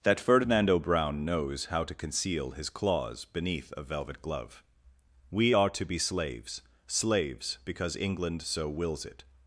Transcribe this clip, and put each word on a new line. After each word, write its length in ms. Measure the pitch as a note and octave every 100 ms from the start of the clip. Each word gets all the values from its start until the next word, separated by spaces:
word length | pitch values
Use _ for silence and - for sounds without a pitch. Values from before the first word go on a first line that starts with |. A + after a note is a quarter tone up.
That 160 | G2+ G2+
Ferdinando 600 | - B2+ A#2+ A2 G2+ F2+
Brown 460 | D#2+ E2+ D2 D2
knows 400 | D2+ E2+ C#2 C#2
how 180 | - E2
to 100 | D#2+
conceal 580 | D2+ D#2 - F#2+ D#2+ C2
his 200 | C2 D2+
claws 540 | - G2+ E2 A#1 A#1
beneath 460 | - F2 F2+ E2 - -
a 60 |
velvet 360 | C#2+ D2 C#2 -
glove. 440 | D#2+ D2 A#1 - _ _ - _ _ _ -
We 240 | G2 A#2
are 180 | G#2+ G2
to 120 | -
be 140 | E2+ F2
slaves, 640 | - F#2 D2+ A#1 - - _ _ -
slaves 720 | - A2 G#2 D2 B1 - - -
because 320 | - F2 -
England 440 | G2 F2 F2 E2+
so 280 | - E2+ D2+
wills 360 | D2+ E2+ D2+
it. 200 | - - - _